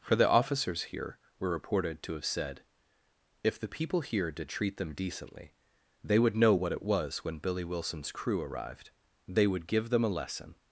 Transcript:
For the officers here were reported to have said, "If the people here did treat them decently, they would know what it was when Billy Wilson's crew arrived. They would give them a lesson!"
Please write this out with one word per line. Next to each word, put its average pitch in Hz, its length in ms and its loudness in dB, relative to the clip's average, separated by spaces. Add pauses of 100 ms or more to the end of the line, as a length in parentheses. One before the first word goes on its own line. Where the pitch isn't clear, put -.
For - 140 2
the 110 120 6
officers 90 560 2
here - 360 -8 (200)
were 92 120 0
reported 85 520 -2
to - 100 -4
have 76 120 -6
said, 71 380 -4 (800)
"If - 160 0
the - 80 -6
people 160 340 -2
here 92 300 -2
did 78 200 -8
treat - 280 -2
them 80 180 -6
decently, - 580 -8 (500)
they 104 160 4
would 117 160 4
know 110 200 8
what 87 200 2
it 78 100 -4
was 90 420 -2
when 78 140 -4
Billy 90 260 -2
Wilson's 85 460 -6
crew 101 300 -2
arrived. 64 500 -8 (360)
They 104 200 6
would 90 200 0
give 110 220 0
them 117 160 4
a 110 40 2
lesson!" 82 460 -6 (160)